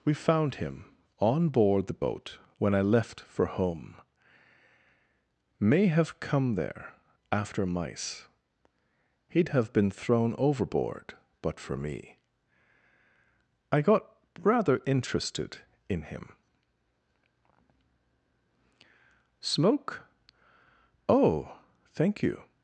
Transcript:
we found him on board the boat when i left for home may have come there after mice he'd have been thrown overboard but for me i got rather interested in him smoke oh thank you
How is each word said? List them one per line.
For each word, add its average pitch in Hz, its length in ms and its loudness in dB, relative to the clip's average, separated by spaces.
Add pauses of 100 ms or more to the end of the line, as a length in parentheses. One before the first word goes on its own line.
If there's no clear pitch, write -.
we 151 120 2
found 156 400 0
him 69 400 -10 (240)
on 147 300 2
board 98 380 4
the - 140 -8
boat - 400 -4 (180)
when 101 160 2
i 98 80 4
left 107 380 2
for - 280 -2
home 85 480 -4 (1600)
may 147 280 4
have 160 340 0
come 131 340 0
there - 380 -6 (380)
after 101 340 -2
mice 87 600 -8 (1000)
he'd 165 220 0
have 120 240 0
been 101 180 2
thrown 117 460 0
overboard 104 760 -2 (280)
but 80 180 -4
for - 180 -8
me 69 400 -10 (1500)
i 151 100 2
got 202 240 2 (360)
rather 196 440 2
interested - 760 -2 (280)
in 85 160 -4
him - 320 -14 (3000)
smoke - 600 0 (1080)
oh 151 500 2 (280)
thank - 340 -2
you - 280 -4 (140)